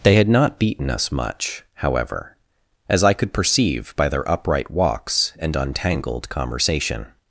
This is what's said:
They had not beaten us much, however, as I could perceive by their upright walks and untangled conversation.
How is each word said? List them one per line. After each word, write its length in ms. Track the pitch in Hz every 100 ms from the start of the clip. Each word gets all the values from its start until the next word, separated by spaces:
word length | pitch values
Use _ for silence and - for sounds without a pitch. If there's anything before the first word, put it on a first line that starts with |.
They 120 | 104
had 120 | 107 107
not 320 | 120 147 -
beaten 300 | 110 - 67
us 220 | - -
much, 520 | 67 57 - - - _
however, 640 | - 71 64 57 50 - _ _ _ _ _ -
as 140 | 98
I 100 | 98
could 200 | 101 101
perceive 600 | - 92 - 107 62 52
by 140 | - 73
their 200 | 67 -
upright 420 | 85 - 71 -
walks 640 | 85 85 55 - - - -
and 160 | 80
untangled 760 | 71 67 67 90 71 62 60 -
conversation. 800 | - 62 60 - 78 - 55 53 _ _